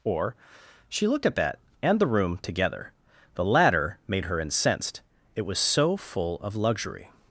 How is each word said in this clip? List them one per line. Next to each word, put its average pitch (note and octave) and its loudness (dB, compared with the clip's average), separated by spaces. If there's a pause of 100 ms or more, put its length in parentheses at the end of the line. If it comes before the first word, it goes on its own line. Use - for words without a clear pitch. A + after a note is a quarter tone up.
Or G2 0 (540)
she - -2
looked C#4 0
at F#3+ 2
that D2+ 0 (240)
and G3 4
the G3+ 4
room F#2+ 2
together; - -2 (440)
the F2+ 0
latter G#2+ 4
made F#2+ -2
her E2+ -2
incensed. - -2 (340)
It A2 -4
was F2+ -4
so D#3+ 2
full E2+ -4
of G#2 -6
luxury. G#2+ -2 (180)